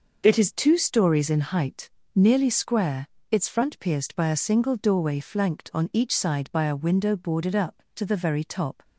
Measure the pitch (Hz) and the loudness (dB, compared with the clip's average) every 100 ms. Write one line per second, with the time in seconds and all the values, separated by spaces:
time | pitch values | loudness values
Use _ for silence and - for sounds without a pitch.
0 | _ _ 214 220 196 - 294 339 - 233 | _ _ 4 4 0 2 2 2 2 2
1 | 180 151 147 151 143 185 135 - - _ | 4 2 2 0 0 -2 -2 -6 -20 _
2 | _ 196 202 269 269 - - 233 170 131 | _ 4 4 4 2 -2 -2 0 0 -4
3 | 139 - _ 208 - - 277 - 180 147 | -8 -16 _ -2 -2 -2 -2 -4 -2 -2
4 | - - 160 156 - 220 247 247 214 190 | -2 -2 -2 -2 0 0 0 -2 0 0
5 | 156 143 - 202 196 156 - 160 165 220 | 0 -4 -4 -2 -2 -4 -6 -4 -2 -2
6 | 254 - 175 143 143 160 151 143 165 185 | -2 -2 -2 -2 -2 -2 -2 -2 0 0
7 | 208 202 175 160 180 208 175 _ _ - | 0 -2 -2 -2 -2 -2 -4 _ _ -10
8 | 196 196 170 151 156 - 139 - _ | -4 -2 0 -2 -4 -4 -6 -6 _